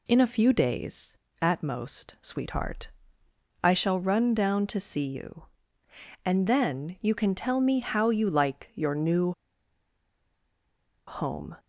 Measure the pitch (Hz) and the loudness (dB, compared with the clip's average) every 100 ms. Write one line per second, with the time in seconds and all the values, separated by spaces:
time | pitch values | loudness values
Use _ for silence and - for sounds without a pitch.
0 | - 240 247 - 233 240 127 - - - | 4 4 4 4 4 4 2 0 -6 -10
1 | - - _ _ 165 175 147 123 120 - | -16 -20 _ _ 0 0 -2 -4 -6 -10
2 | - - - - 123 - - - - - | -14 -14 -10 -8 -6 -4 -4 -6 -12 -16
3 | - _ _ _ _ _ 175 185 196 185 | -20 _ _ _ _ _ 2 2 2 0
4 | 190 208 240 214 196 202 202 202 - 151 | 0 2 2 2 2 0 0 -2 -4 -4
5 | 139 135 - - - _ _ _ _ - | -4 -6 -10 -14 -20 _ _ _ _ -20
6 | - - 185 185 190 269 202 131 151 190 | -20 -6 0 2 4 2 2 -2 -8 -4
7 | 214 214 202 185 247 262 262 262 - 214 | -2 2 0 0 -2 2 2 2 0 0
8 | 226 220 214 147 143 - - - 151 147 | 2 2 2 2 2 -2 -14 -4 -2 0
9 | 160 175 180 175 _ _ _ _ _ _ | 2 2 0 -2 _ _ _ _ _ _
10 | _ _ _ _ _ _ _ _ _ _ | _ _ _ _ _ _ _ _ _ _
11 | - - 139 147 151 160 | -16 -8 -6 -6 -10 -14